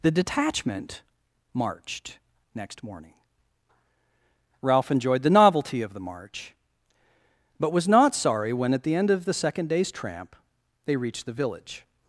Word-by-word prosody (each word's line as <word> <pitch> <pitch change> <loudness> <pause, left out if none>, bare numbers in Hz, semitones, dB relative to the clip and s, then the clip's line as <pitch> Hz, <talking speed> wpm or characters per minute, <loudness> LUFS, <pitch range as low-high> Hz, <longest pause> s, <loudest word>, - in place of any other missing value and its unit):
The 160 - +4
detachment 285 - -3 0.5
marched - - -7 0.4
next - - -13
morning. 85 -8 -16 1.5
Ralph 130 0 +2
enjoyed 130 -2 +1
the 150 - +2
novelty 160 - +6
of 105 -3 -11
the 100 - -14
march, 90 -1 -13 1.0
but 155 0 -1
was 175 +1 0
not 250 +6 +6
sorry 110 +1 -1
when 125 +1 -1
at 135 - -2
the 155 +3 -1
end 200 +3 +1
of 190 -1 -1
the 190 - -1
second 165 +1 -3
day's 175 +3 -1
tramp 85 +1 -12 0.5
they 145 - 0
reached 120 -2 -6
the 120 - -10
village. - - -7
145 Hz, 145 wpm, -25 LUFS, 120-180 Hz, 1.5 s, novelty